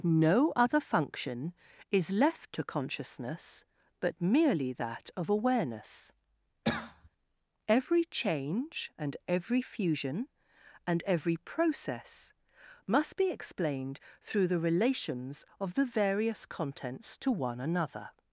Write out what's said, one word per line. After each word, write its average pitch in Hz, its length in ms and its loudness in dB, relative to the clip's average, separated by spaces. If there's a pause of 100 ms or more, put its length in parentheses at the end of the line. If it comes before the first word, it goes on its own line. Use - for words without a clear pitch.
No 170 520 6
other 247 240 4
function 151 720 -2 (380)
is 190 180 2
left 240 440 0
to 185 100 -4
consciousness - 1000 -6 (340)
but - 200 -2
merely 185 540 4
that 117 420 -6
of 170 140 -2
awareness. 208 840 -2 (1600)
Every 262 360 4
change 180 960 -4
and 143 160 -2 (120)
every 185 340 0
fusion 175 680 -2 (600)
and 175 160 0
every 170 340 0
process - 960 -2 (540)
must 285 280 2
be 381 140 2
explained 139 680 -4 (220)
through 196 260 2
the 175 120 2
relations 165 880 0 (160)
of 185 140 -4
the 269 100 2
various 214 640 0
contents - 720 -6
to 269 120 0
one 127 300 -2
another. 147 480 -2 (240)